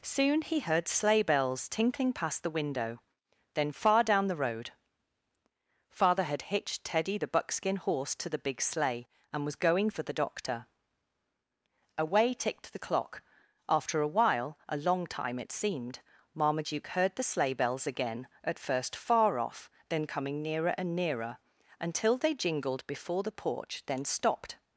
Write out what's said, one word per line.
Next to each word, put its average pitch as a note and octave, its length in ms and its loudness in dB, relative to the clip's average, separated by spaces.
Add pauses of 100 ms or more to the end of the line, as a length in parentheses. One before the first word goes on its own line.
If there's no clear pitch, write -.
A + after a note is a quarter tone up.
Soon C#4+ 400 2
he D#4+ 200 -2
heard E3+ 260 0
sleigh G#3+ 340 2
bells C3+ 480 2
tinkling B3 440 0
past - 280 -4
the D#3+ 140 -4
window, C3+ 440 -2 (540)
then D3+ 180 0
far G#3+ 320 6
down G3+ 240 4
the E3+ 140 -2
road. A#2 300 -2 (1160)
Father F3+ 340 4
had D3 200 -2
hitched - 400 -4
Teddy, E3+ 340 0
the D3+ 100 -2
buckskin - 480 0
horse, D#3 400 -2
to - 140 -8
the D3 100 -2
big C3+ 220 -4
sleigh B2+ 460 -2 (240)
and D3 140 -2
was C#3+ 100 -4
going F#3 340 4
for D#3+ 140 -4
the C3 100 -6
Doctor. B2 540 -4 (1300)
Away G3+ 360 2
ticked - 380 -6
the - 140 -12
clock. - 380 -2 (440)
After D#3 320 2
a D3+ 80 2
while D3+ 500 2 (120)
a D3+ 80 -2
long F3+ 280 2
time B2+ 320 -4
it - 140 -8
seemed C3 480 -4 (340)
Marmaduke D3+ 560 0
heard F#3 280 0
the B3+ 60 -4
sleigh C#3 320 0
bells B2+ 340 0
again, B2 400 -4 (160)
at - 160 -4
first - 360 -2
far A3 440 4
off, - 300 -6 (200)
then D#3 160 0
coming C#3+ 380 -4
nearer D#3+ 340 0
and F3+ 160 -2
nearer, B2 440 -2 (420)
until A3 380 0
they D#4 180 0
jingled C#3 500 -2
before F3 380 -4
the - 160 -6
porch - 480 -4
then C#3 180 -2
stopped. - 520 -2 (200)